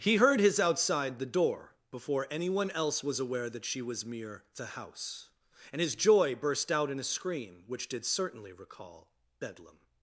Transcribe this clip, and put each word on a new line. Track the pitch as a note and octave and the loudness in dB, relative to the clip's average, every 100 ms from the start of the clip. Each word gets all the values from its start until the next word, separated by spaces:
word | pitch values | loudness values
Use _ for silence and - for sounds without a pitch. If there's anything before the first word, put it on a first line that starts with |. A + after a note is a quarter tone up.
He | G#3 | 4
heard | A3 B3+ C4+ | 6 6 8
his | G3+ G3 | 6 6
outside | F3 E3 - D#3 C3+ A#2+ | 2 2 2 0 -2 -4
the | C3 | -2
door, | F3+ D#3 F2+ - _ _ | 2 2 0 -10 _ _
before | B2+ - C#3 C3+ | -12 -2 -2 -2
anyone | D#3 F3 F#3+ G3 | -4 -2 0 -2
else | D#3+ D#3 - | 0 0 0
was | C#3+ B2 | -2 -2
aware | B2+ B2 A#2+ | -2 -2 -4
that | A2+ | -6
she | - C3 | -8 -6
was | A#2+ A2 | -6 -6
mere | A2 A#2 G#2+ G2+ _ - | -8 -8 -10 -12 _ -12
the | A2+ | -10
house; | - G2+ - - - - _ _ - - | -10 -12 -10 -12 -12 -16 _ _ -20 -10
and | C#3+ | -2
his | E3 | -2
joy | A2+ G#3 G#3 D3+ | 4 8 8 6
burst | A2+ D3 C3+ - | 0 -2 -2 0
out | D#3 C#3+ | 0 0
in | C3+ | -2
a | |
scream | B2 - F#3 E3 G#2 F2 G2 | -4 -6 -4 -6 -8 -16 -10
which | B2 - | -8 -6
did | A#2+ | -6
certainly | - - F#3 A#2+ G2+ | -4 -2 -4 -6 -14
recall | F2+ F#2 - F#2 E2 - _ _ _ | -14 -18 -16 -16 -18 -20 _ _ _
Bedlam. | A#2+ F2 D#2+ D2+ _ _ | -12 -12 -20 _ _ _